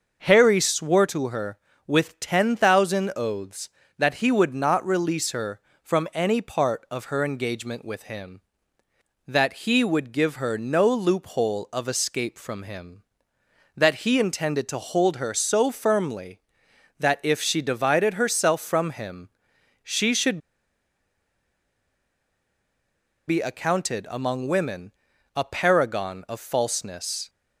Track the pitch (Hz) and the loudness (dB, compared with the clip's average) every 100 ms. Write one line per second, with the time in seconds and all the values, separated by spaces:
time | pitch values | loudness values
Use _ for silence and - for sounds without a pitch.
0 | _ _ - 208 240 196 - - 156 185 | _ _ 6 8 8 6 0 -2 2 4
1 | 196 160 127 117 104 101 _ _ - 151 | 4 0 -4 -4 -8 -12 _ _ 0 0
2 | 160 _ - 180 220 233 202 190 190 196 | 0 _ -2 0 2 4 6 6 4 0
3 | 196 - 113 101 98 - - _ _ - | -2 -4 -4 -4 -8 -14 -16 _ _ -2
4 | 143 - 240 233 165 131 139 175 185 185 | -2 2 2 4 2 2 0 0 0 0
5 | 170 165 - 123 107 101 _ _ - 160 | 0 -2 -4 -4 -6 -8 _ _ -2 -2
6 | 165 156 185 226 - - 135 113 _ 127 | -2 -4 0 0 -2 0 0 0 _ -12
7 | - 139 143 131 120 117 117 117 110 104 | -6 -4 -4 -2 -4 -4 -8 -10 -10 -12
8 | - 107 95 92 _ _ _ _ _ _ | -10 -12 -12 -18 _ _ _ _ _ _
9 | _ _ - 135 135 - 220 247 233 160 | _ _ -2 2 2 0 0 2 4 0
10 | 127 120 156 135 127 110 120 156 208 247 | 0 0 0 0 -4 -4 0 2 4 4
11 | 180 185 - - 113 104 - 127 123 123 | 2 0 -2 0 0 -2 -4 -6 -4 -4
12 | - 131 120 - - 104 98 98 87 92 | -4 -4 -4 -6 -10 -10 -10 -12 -14 -20
13 | _ _ _ _ _ _ _ - 156 143 | _ _ _ _ _ _ _ 2 2 2
14 | 220 254 202 - 156 143 117 131 - 175 | 0 2 2 0 -2 -2 -4 -8 -2 2
15 | 185 135 120 107 - 208 262 - 226 214 | 2 0 -4 -2 0 2 2 0 0 2
16 | 170 107 92 92 _ _ _ _ _ _ | 0 -6 -12 -18 _ _ _ _ _ _
17 | 143 143 151 151 - 160 131 120 135 156 | 0 2 0 0 0 -2 -2 0 2 2
18 | 214 190 233 - 165 160 - 165 165 139 | 2 0 -2 2 2 0 0 -2 -2 -6
19 | 104 90 90 _ _ _ _ _ - - | -12 -12 -18 _ _ _ _ _ -8 -2
20 | 220 240 262 180 _ _ _ _ _ _ | 0 2 0 -2 _ _ _ _ _ _
21 | _ _ _ _ _ _ _ _ _ _ | _ _ _ _ _ _ _ _ _ _
22 | _ _ _ _ _ _ _ _ _ _ | _ _ _ _ _ _ _ _ _ _
23 | _ _ - 165 127 - 160 185 - 113 | _ _ -2 0 0 -2 0 0 0 -6
24 | 98 123 131 127 131 185 147 92 92 _ | -6 -4 -4 -4 0 0 -2 -6 -12 _
25 | _ _ _ - - - 180 180 123 107 | _ _ _ -6 -6 0 4 4 2 -2
26 | 95 95 92 117 - 131 120 - 101 87 | -6 -10 -10 -12 -4 -2 0 -4 -6 -10
27 | - - - _ _ _ | -8 -8 -10 _ _ _